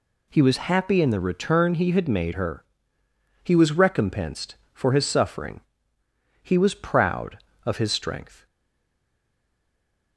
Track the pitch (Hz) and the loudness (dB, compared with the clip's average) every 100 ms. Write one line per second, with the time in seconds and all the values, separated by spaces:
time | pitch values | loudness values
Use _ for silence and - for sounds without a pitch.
0 | _ _ _ 160 131 127 - 185 185 190 | _ _ _ 2 2 2 -2 -2 2 2
1 | 147 104 92 87 - 160 175 165 180 180 | 2 0 -2 -6 -2 0 2 0 0 0
2 | 165 95 85 92 87 69 _ _ _ _ | 0 -2 -2 -4 -6 -8 _ _ _ _
3 | _ _ _ _ - 170 160 151 185 - | _ _ _ _ 0 4 4 4 2 2
4 | 101 101 80 - - - _ - 131 139 | -2 -4 -8 -10 -16 -18 _ -4 0 0
5 | 139 147 101 - 73 - _ _ _ _ | 0 0 -2 -4 -12 -14 _ _ _ _
6 | _ _ _ _ - 180 196 - - 135 | _ _ _ _ -2 2 2 -2 0 2
7 | 95 58 57 - _ _ - - 107 - | 2 -2 -10 -14 _ _ -6 -4 -2 -2
8 | - 87 - - _ _ _ _ _ _ | -6 -10 -14 -20 _ _ _ _ _ _
9 | _ _ _ _ _ _ _ _ _ _ | _ _ _ _ _ _ _ _ _ _
10 | _ | _